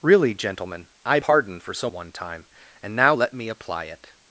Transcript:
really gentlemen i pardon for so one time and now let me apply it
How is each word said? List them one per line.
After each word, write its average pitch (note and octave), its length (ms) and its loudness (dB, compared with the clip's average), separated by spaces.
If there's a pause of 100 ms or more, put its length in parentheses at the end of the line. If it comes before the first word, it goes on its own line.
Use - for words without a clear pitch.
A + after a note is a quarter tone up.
really D#3 300 6
gentlemen F#2 540 -6 (180)
i C#3+ 160 4
pardon A2+ 400 2
for F#2 140 -10
so A#2+ 160 -4
one F2 220 -12
time E2+ 340 -12 (340)
and G#2 140 -10
now C3 180 4
let A#2+ 240 2
me A#2+ 140 -8
apply E2+ 380 -6
it - 260 -16 (180)